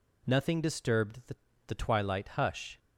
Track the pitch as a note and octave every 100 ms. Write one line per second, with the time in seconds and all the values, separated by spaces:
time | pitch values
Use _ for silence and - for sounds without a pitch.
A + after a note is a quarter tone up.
0 | _ _ - C3 D3+ E3 D#3 - - A2+
1 | G#2+ B2 - - _ _ - A2+ - A2
2 | G2+ F#2+ - - A#2+ - - - _